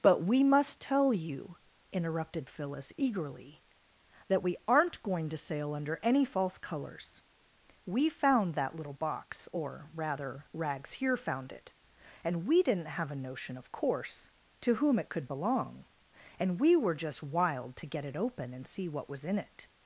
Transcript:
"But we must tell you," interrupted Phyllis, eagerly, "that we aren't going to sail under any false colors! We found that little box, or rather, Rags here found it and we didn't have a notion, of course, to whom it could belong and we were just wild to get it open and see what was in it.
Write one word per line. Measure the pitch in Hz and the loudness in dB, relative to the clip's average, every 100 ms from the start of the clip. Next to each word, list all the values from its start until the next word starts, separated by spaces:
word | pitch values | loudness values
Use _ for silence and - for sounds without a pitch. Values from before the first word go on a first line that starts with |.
"But | - - | 8 6
we | 170 254 | 4 4
must | 277 285 285 - | 6 6 4 -6
tell | - 277 277 | 0 2 4
you," | 208 160 139 - 170 - _ _ | 2 -2 -6 -8 -16 -20 _ _
interrupted | 185 165 160 156 170 135 | -4 -2 -2 -4 -6 -8
Phyllis, | - 143 139 131 - | -8 -8 -6 -10 -2
eagerly, | 269 202 147 - 131 156 _ _ _ _ _ - - | 0 0 -4 -8 -16 -20 _ _ _ _ _ -20 0
"that | 190 | 2
we | 180 - - | 2 -2 4
aren't | 262 339 - | 4 4 -2
going | 208 175 156 | -2 -2 -2
to | 156 | -6
sail | - 151 147 | -4 -4 -2
under | 147 147 160 | -4 -4 0
any | 226 269 | 4 4
false | 269 185 185 - | 4 2 0 -2
colors! | - 156 139 - - - _ _ _ _ - _ | -8 -6 -6 -10 -14 -16 _ _ _ _ -20 _
We | - 214 302 | -4 0 0
found | - 277 254 185 | 4 4 6 4
that | 156 135 | 0 -2
little | 160 147 | -4 -10
box, | 139 156 127 - - - | -4 -4 -4 -8 -14 -6
or | 175 143 131 147 | -4 -4 -6 -12
rather, | 160 156 147 139 135 - | -6 -4 -2 -6 -8 -12
Rags | 160 156 135 - | -6 -4 -4 -8
here | - 262 254 | -4 0 0
found | - 135 131 | -2 -4 -6
it | - - _ _ _ - - | -14 -16 _ _ _ -20 -6
and | 165 175 190 | -2 -2 4
we | 339 | 4
didn't | 349 185 151 147 | 6 2 -2 -4
have | 147 | -4
a | |
notion, | 139 131 131 - 127 | -4 -6 -8 -8 -10
of | - | -10
course, | - 277 143 - - - _ _ _ | -2 0 0 -4 -10 -14 _ _ _
to | - | 0
whom | 226 294 226 | 4 4 2
it | - | 0
could | 165 131 | -6 -4
belong | 135 190 254 127 131 - _ _ - - - | -2 0 0 -2 -10 -20 _ _ -20 -20 -2
and | 190 175 | 0 4
we | 302 | 6
were | 339 214 | 6 4
just | 151 156 - | 0 -4 -6
wild | 143 165 175 135 123 | -2 2 2 2 -6
to | 123 | -10
get | 147 151 | -6 -6
it | 139 135 | -4 -4
open | 240 - 123 | -4 -4 -8
and | 127 | -8
see | - - 180 | -10 -6 -4
what | 147 - | -6 -6
was | 139 | -8
in | 156 202 | -2 -2
it. | - - - _ | -4 -16 -20 _